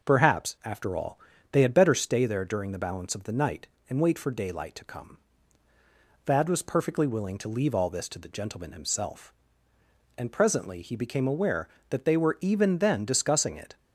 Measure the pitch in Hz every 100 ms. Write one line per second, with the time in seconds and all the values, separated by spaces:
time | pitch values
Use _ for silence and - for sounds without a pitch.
0 | - 135 147 85 - - 110 104 101 85
1 | 80 - - _ _ 139 127 147 180 131
2 | - 120 123 101 92 104 98 95 92 92
3 | 90 101 98 120 143 78 - _ _ 131
4 | 170 165 143 113 95 82 78 - - -
5 | - - _ _ _ _ _ _ _ _
6 | _ _ - 139 160 175 - 170 160 165
7 | 147 110 98 98 110 117 143 104 90 87
8 | - 87 85 - 104 90 80 76 73 -
9 | 104 - - _ _ _ _ _ _ _
10 | _ - 120 - 214 151 - 90 - 113
11 | 120 139 131 147 196 85 82 _ _ 135
12 | - 160 160 - 185 208 202 175 208 127
13 | 107 131 - 151 - - - - _